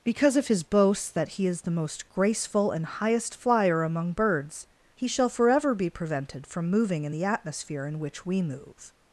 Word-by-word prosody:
Because 270 Hz, +4 st, +3 dB
of 285 Hz, -3 st, +3 dB
his 210 Hz, -7 st, +2 dB
boast 200 Hz, +2 st, +3 dB
that 160 Hz, -3 st, -1 dB
he 195 Hz, -, -3 dB
is 175 Hz, -2 st, -1 dB
the 185 Hz, -, -4 dB
most 160 Hz, -3 st, -4 dB
graceful 205 Hz, +1 st, +1 dB
and 160 Hz, +1 st, -3 dB
highest 225 Hz, +6 st, -1 dB
flyer 195 Hz, -10 st, +3 dB
among 165 Hz, +2 st, -2 dB
birds, 165 Hz, -8 st, -1 dB, 0.3 s
he 250 Hz, -, -3 dB
shall 245 Hz, +1 st, +2 dB
forever 250 Hz, +3 st, +4 dB
be 185 Hz, -5 st, -2 dB
prevented 140 Hz, -5 st, -6 dB
from 175 Hz, 0 st, -4 dB
moving 195 Hz, -7 st, +1 dB
in 150 Hz, 0 st, -6 dB
the 160 Hz, +5 st, -3 dB
atmosphere 155 Hz, -8 st, -4 dB
in 150 Hz, +2 st, -7 dB
which 150 Hz, -2 st, -8 dB
we 185 Hz, +1 st, -1 dB
move." 140 Hz, -5 st, -9 dB
185 Hz, 190 wpm, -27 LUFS, 160-225 Hz, 0.3 s, forever